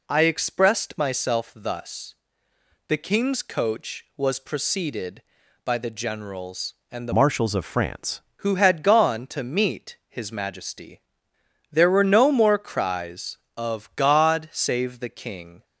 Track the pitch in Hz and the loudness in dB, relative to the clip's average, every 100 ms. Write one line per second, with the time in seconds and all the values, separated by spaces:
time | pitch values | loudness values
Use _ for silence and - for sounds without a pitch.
0 | _ 147 165 160 - - 190 226 - - | _ 4 4 2 -6 4 4 4 -4 -2
1 | 139 127 - 117 - 113 104 87 - - | -2 -2 0 -2 -2 -8 -6 -6 -8 -14
2 | - _ _ _ _ _ _ _ _ 151 | -14 _ _ _ _ _ _ _ _ -6
3 | - 214 254 262 - - 117 110 - - | 0 0 0 -4 -6 -2 -2 -2 -8 -14
4 | _ - 135 135 - 143 - 196 160 110 | _ -4 -2 -2 -6 -4 -2 -2 -4 -6
5 | 92 95 _ _ _ _ - 120 117 110 | -8 -10 _ _ _ _ -4 -2 -4 -6
6 | 117 107 104 95 92 92 - _ _ 123 | -6 -6 -8 -8 -10 -10 -12 _ _ -10
7 | 120 113 143 - 113 98 - 123 82 - | 0 4 4 4 0 0 -2 -2 -2 -4
8 | - - _ _ 202 185 196 170 185 226 | -8 -10 _ _ -4 4 2 4 4 4
9 | 156 113 131 - 123 165 208 98 - - | 4 0 -6 -8 -4 -2 -2 -4 -12 -20
10 | _ - 104 107 98 92 - - 82 85 | _ -10 -8 -6 -6 -8 -12 -12 -16 -20
11 | _ _ _ _ _ _ _ 147 175 190 | _ _ _ _ _ _ _ 2 4 4
12 | 196 208 277 269 214 208 - - 95 90 | 6 6 6 6 4 2 -2 -2 -2 -2
13 | 87 90 - - _ - 117 110 - - | -6 -10 -12 -14 _ -8 -6 -6 -8 0
14 | 139 151 160 160 156 - - 123 127 123 | 4 6 4 2 -4 -4 -2 0 -2 -6
15 | 120 - 120 95 87 87 _ _ | -12 -10 -10 -10 -12 -20 _ _